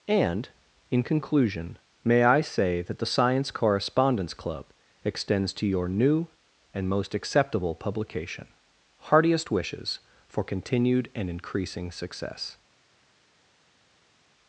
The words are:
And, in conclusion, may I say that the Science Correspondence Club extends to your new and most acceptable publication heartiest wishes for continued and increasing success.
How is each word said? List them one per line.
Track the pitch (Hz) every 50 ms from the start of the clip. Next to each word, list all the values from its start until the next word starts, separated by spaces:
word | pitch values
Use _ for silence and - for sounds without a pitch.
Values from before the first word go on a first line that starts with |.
| _
And, | - 208 208 131 90 87 101 131 - _ _ _ _ _ _ _ _
in | - 123 123
conclusion, | - 156 156 143 - 156 147 127 104 90 85 82 85 101 - _ _ _ _ _
may | 117 120 120 120
I | 120 131 147
say | 156 - - - 98 90 87 87
that | 87 - 87 -
the | -
Science | - - - 123 123 127 135 135 -
Correspondence | - - 120 107 101 98 - - _ - 131 135 127 101 90 80 -
Club | - - 87 80 69 - _ _ _ _ _ _ _ _
extends | 107 - - - - 107 98 98 85 -
to | - 110
your | 101 95 92 90
new | 90 92 101 120 143 156 160 170 - _ _ _ _ _ _ _ _ -
and | 98 95
most | 95 95 101 95 - -
acceptable | 101 - - - 147 135 - - 101 90 85 80
publication | - - 107 95 110 110 - - 90 82 - - - - - _ _ _ _ _ _ _ _ _ _ -
heartiest | - 160 156 160 170 165 156 - -
wishes | 110 92 85 - - 90 - - - - _ _ _ _ _
for | _ - - 98
continued | - - 92 - - 131 120 120 123 127 127 123 - _
and | 117 98
increasing | 87 85 87 - - - 101 92 - - 90 90 87
success. | - - 90 90 - - - - - - - - - _ _ _ _ _ _ _ _ _ _ _ _ _ _ _ _ _ _ _ _ _ _ _ _ _ _ _ _ _ _ _ _ _ _ _ _ _ _